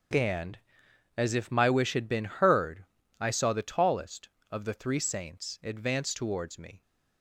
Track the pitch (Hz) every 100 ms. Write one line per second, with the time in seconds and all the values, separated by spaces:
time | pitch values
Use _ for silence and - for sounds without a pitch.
0 | _ 143 113 90 87 - _ _ _ _
1 | _ - 120 120 113 120 123 131 127 127
2 | 113 113 104 - 190 131 80 95 - _
3 | _ _ 113 - 120 110 - - 180 113
4 | - - - _ _ 110 107 107 127 139
5 | - 98 85 87 - - 107 110 120 131
6 | 135 - 113 95 85 - 82 101 _ _
7 | _ _